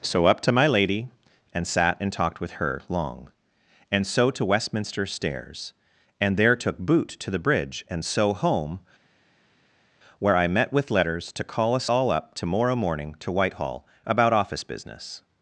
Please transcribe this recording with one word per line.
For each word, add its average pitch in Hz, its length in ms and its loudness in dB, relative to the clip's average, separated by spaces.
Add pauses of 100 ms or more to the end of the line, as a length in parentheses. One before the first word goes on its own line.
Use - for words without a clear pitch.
So 87 240 2
up 101 160 6
to 131 100 2
my 127 160 4
Lady, 107 420 2 (440)
and 87 140 -2
sat 87 320 2
and 98 120 -2
talked 85 280 -2
with - 140 -8
her 69 360 -4
long, 67 400 -4 (640)
and 98 160 2
so 127 240 2
to 131 140 -4
Westminster 104 600 -2
Stairs, 67 680 -8 (460)
and 101 180 2
there 113 180 6
took 104 220 -4
boot 95 320 0 (100)
to - 100 -8
the 95 100 -2
bridge, 82 500 -2
and 85 160 -4
so 104 280 0
home, 95 460 -2 (1400)
where 98 180 4
I 90 100 4
met 98 240 2
with 139 200 0
letters 85 420 0
to - 100 -8
call 117 320 -2
us 127 160 -2
all 123 220 2
up 78 240 -2
to - 120 -6
morrow 117 280 0
morning 78 460 -4
to - 100 -8
Whitehall 85 560 -2 (180)
about 113 280 2
office 101 300 0
business. - 600 -14 (180)